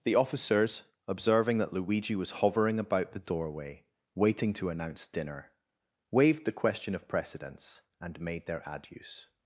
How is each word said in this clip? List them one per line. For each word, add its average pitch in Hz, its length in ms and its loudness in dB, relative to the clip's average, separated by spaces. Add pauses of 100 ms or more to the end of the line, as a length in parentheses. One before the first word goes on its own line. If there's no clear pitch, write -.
The 110 120 2
officers, 113 680 2 (240)
observing 113 520 2
that 98 140 -2
Luigi 101 420 -2
was 92 260 -4
hovering 110 380 4
about 98 320 -2
the 101 80 -10
doorway 76 640 -6 (300)
waiting 107 380 4
to 95 160 -4
announce 82 400 -6
dinner, 73 440 -8 (580)
waived 151 340 4
the - 80 -2
question 101 420 -2
of 87 140 -8
precedence - 720 -6 (200)
and 82 180 -10
made 85 260 -6
their 82 200 -6
adieus. - 600 -12 (180)